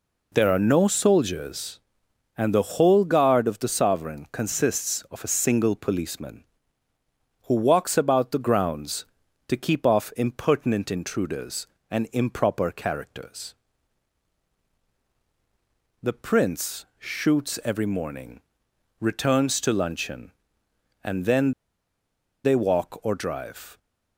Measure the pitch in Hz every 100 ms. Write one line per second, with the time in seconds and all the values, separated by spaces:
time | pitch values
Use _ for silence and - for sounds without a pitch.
0 | _ _ _ - 104 92 107 147 196 -
1 | 208 196 104 82 71 67 - - _ _
2 | _ _ _ - 110 104 98 - 170 196
3 | 180 160 135 127 117 104 123 - 110 92
4 | 80 73 73 - 107 - 139 - - -
5 | - - - - - 120 110 101 - 92
6 | 80 - 73 55 _ _ _ _ _ _
7 | _ _ _ _ - 120 117 170 - -
8 | 143 131 123 143 120 110 90 76 73 -
9 | - _ _ _ - 120 - 156 127 107
10 | - - 120 - - 147 120 110 98 90
11 | 85 - 87 69 62 - - _ _ 113
12 | 113 123 123 - 113 - 87 - - 73
13 | 69 - - - - _ _ _ _ _
14 | _ _ _ _ _ _ _ _ _ _
15 | _ _ _ _ _ _ _ _ _ _
16 | 120 - - 226 110 82 - - - _
17 | - - 156 151 143 - 123 107 107 95
18 | 78 69 64 60 _ _ _ _ _ _
19 | 113 - 139 131 135 - - 107 85 80
20 | - 67 58 _ _ _ _ _ _ _
21 | - 95 90 127 139 127 _ _ _ _
22 | _ _ _ _ 139 131 95 90 - -
23 | 113 98 90 69 60 - - - _ _
24 | _